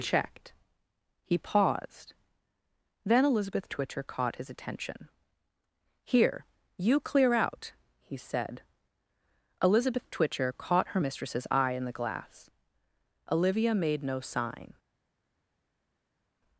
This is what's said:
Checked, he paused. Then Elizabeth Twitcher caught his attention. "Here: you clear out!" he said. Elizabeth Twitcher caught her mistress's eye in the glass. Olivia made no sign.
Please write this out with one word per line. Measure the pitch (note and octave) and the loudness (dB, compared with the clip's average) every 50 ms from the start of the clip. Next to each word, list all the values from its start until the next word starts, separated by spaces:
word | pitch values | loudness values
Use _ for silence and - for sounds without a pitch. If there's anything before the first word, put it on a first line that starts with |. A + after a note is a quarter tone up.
Checked, | - - - D3 - - - - _ - - _ _ _ _ _ _ _ _ _ _ _ _ _ _ | -2 2 0 0 0 -2 -12 -20 _ -20 -20 _ _ _ _ _ _ _ _ _ _ _ _ _ _
he | _ F3 | _ -2
paused. | F3 - - - G#3 G3 D3 B2+ - - _ - - - - - _ _ _ _ _ _ _ _ _ _ _ _ _ _ _ _ _ _ | -2 -2 2 2 4 4 4 2 0 -6 _ -16 -20 -20 -20 -20 _ _ _ _ _ _ _ _ _ _ _ _ _ _ _ _ _ _
Then | F#3+ A3+ B3+ C4+ | 2 4 4 4
Elizabeth | D4 B3+ G#3+ G3+ F#3+ - G3 - - | 4 2 0 0 -2 -4 -6 -6 -4
Twitcher | - - C#3 - - C#3 C#3 | -6 -6 -6 -6 -6 -8 -8
caught | - - - B2+ A#2+ - | -8 -4 -2 -2 -2 -2
his | - C3+ - | -6 -10 -10
attention. | C3 - - - - - - - - - D#3 D3+ _ _ _ _ _ _ _ _ _ _ _ _ _ _ _ _ _ _ _ | -10 -10 -8 -8 -8 -6 -8 -10 -10 -12 -16 -20 _ _ _ _ _ _ _ _ _ _ _ _ _ _ _ _ _ _ _
"Here: | - - B3 G#3 C#3+ - - - _ _ _ _ _ _ | 2 4 4 4 4 2 -4 -16 _ _ _ _ _ _
you | - F3 G#3+ C4+ D4 | -2 0 2 2 2
clear | _ - - C#4 C4 B3 A#3+ | _ 2 4 4 4 4 4
out!" | A#3 F#3 - - - - - - _ _ _ _ _ | 2 0 -2 -4 -10 -16 -18 -18 _ _ _ _ _
he | _ _ C3+ | _ _ -10
said. | B2+ - - - B2 A#2 - A#2+ - - _ _ _ _ _ _ _ _ _ _ _ _ _ _ _ _ _ _ _ - | -10 -8 -4 -4 -4 -4 -4 -8 -12 -16 _ _ _ _ _ _ _ _ _ _ _ _ _ _ _ _ _ _ _ 4
Elizabeth | F3+ G3+ A#3 A#3+ C4 A3+ B3 - _ | 4 4 4 2 2 -2 -2 -6 _
Twitcher | - - E3 D3 - - C3+ B2+ | 0 0 0 0 2 -2 -2 -2
caught | - - - - F3 F3+ - - | -2 -6 -2 2 2 2 2 2
her | - | 0
mistress's | F#3+ D3+ C3+ - - C#3+ - - B2+ B2 - | 0 0 0 -2 -6 -10 -4 -4 -6 -2 0
eye | B2+ C3+ C3 C3 | 2 2 2 2
in | B2+ B2+ B2+ | 0 -2 -4
the | B2 | -6
glass. | A#2+ - A#2+ A2+ F2 G#1+ - - - - - _ _ _ _ _ _ _ _ _ _ _ _ _ _ _ _ - | -4 -4 -4 -4 -4 -6 -10 -14 -20 -20 -20 _ _ _ _ _ _ _ _ _ _ _ _ _ _ _ _ -2
Olivia | D#3+ E3 F3 F#3 F#3+ A3 A3+ A3+ A3+ | 0 2 2 2 2 2 0 2 0
made | G3+ E3+ D3+ D3+ D3 | 0 0 0 0 -2
no | C#3 C3+ C3 C3 | -2 -4 -4 -4
sign. | - - - B2+ A#2+ A#2 - - - - - _ _ _ _ _ _ _ _ _ _ _ _ _ _ _ _ _ _ _ _ _ _ _ _ _ _ _ _ _ _ _ _ _ _ _ _ | -6 -4 -4 -4 -4 -4 -6 -12 -16 -18 -20 _ _ _ _ _ _ _ _ _ _ _ _ _ _ _ _ _ _ _ _ _ _ _ _ _ _ _ _ _ _ _ _ _ _ _ _